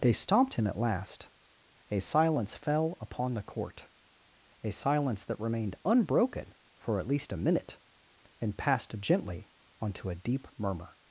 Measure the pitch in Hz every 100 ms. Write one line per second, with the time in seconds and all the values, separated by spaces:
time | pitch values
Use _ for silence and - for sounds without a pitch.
0 | 127 - - 214 254 - 107 - 117 92
1 | 95 - - - _ _ _ - - 101
2 | - 156 165 151 101 - - 151 160 -
3 | 113 - 127 113 - - 90 - - _
4 | _ _ _ _ _ - 110 - 135 147
5 | 143 104 - 113 113 113 104 - 175 247
6 | 185 139 254 - - - - - - 101
7 | 87 143 - 85 117 180 - - _ _
8 | _ - - _ 110 - - 131 - 104
9 | - 104 90 87 - - - - 107 92
10 | 98 87 120 135 - - 104 90 87 -
11 | _